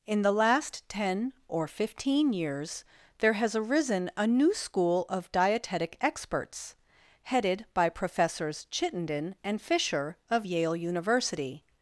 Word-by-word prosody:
In 210 -1 +1
the 200 - +6
last 230 +8 +3
ten 205 +5 -2
or 160 -1 -2
fifteen 270 - +1
years 155 -4 -4 0.4
there 220 -1 +6
has 225 0 0
arisen 220 - +1
a 210 - +2
new 265 - +5
school 180 - +1
of 185 -2 -5
dietetic 185 -3 +1
experts, 290 +5 -3 0.5
headed 225 -4 0
by 175 -2 +4
Professors 170 -4 -2
Chittenden 175 - -3
and 205 +2 -2
Fisher 185 - 0
of 230 -4 +1
Yale 165 -2 0
University. 170 - -1
195 Hz, 125 wpm, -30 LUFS, 170-230 Hz, 0.5 s, the